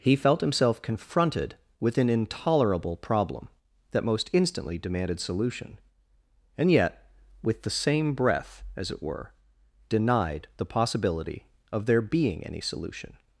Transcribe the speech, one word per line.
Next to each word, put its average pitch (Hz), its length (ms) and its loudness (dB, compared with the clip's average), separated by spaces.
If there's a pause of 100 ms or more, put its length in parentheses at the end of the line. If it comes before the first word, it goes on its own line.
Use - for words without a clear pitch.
He 131 120 6
felt 139 260 2
himself 135 400 2
confronted - 760 -2 (220)
with 117 200 2
an 127 100 4
intolerable 110 880 2
problem 101 520 -2 (420)
that - 120 0
most 110 300 -2
instantly 85 460 0
demanded 90 400 -2
solution, - 600 -4 (800)
and 175 140 4
yet, 104 400 2 (320)
with 110 180 -2
the - 80 -6
same 151 460 0
breath, 113 480 0 (120)
as - 140 -6
it - 140 -8
were, 73 320 -8 (540)
denied 107 580 2 (100)
the - 80 -4
possibility 92 800 -2 (260)
of 104 140 -4
there 117 160 4
being 113 420 0
any 78 180 -10
solution. - 540 -10 (240)